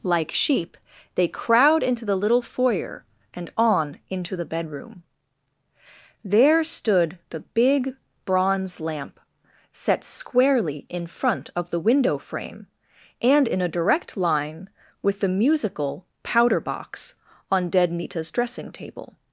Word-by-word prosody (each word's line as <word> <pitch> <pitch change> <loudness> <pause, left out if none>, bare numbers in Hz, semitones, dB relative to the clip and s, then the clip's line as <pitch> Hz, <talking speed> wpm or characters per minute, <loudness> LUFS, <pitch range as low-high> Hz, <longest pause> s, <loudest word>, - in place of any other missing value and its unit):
Like 170 -4 0
sheep, 180 - +1 0.4
they 180 - +3
crowd 275 - +4
into 245 -2 -1
the 200 -2 +1
little 215 +6 +2
foyer 245 -3 -2 0.3
and 175 -1 -9
on 190 -11 +2
into 185 -1 -5
the 170 -1 -5
bedroom. 165 +5 -7 1.2
There 260 - +5
stood 185 - +1
the 160 - -6
big 260 - +1 0.3
bronze 190 0 +1
lamp, 155 -3 -6 0.5
set - - 0
squarely 250 - +2
in 175 -1 -5
front 235 +6 -2
of 175 0 -4
the 170 - -1
window 250 - +3
frame - - -9 0.5
and 275 +2 +5
in 185 - -1
a 180 - +1
direct 175 - 0
line 160 0 -1 0.3
with 200 0 -1
the 195 - +2
musical 190 - 0 0.2
powder 235 +1 +3
box - - -7 0.4
on 185 -2 +1
dead 180 -1 +3
Nita's 170 -1 -4
dressing 240 0 -2
table. - - -13
190 Hz, 130 wpm, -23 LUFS, 170-245 Hz, 1.2 s, There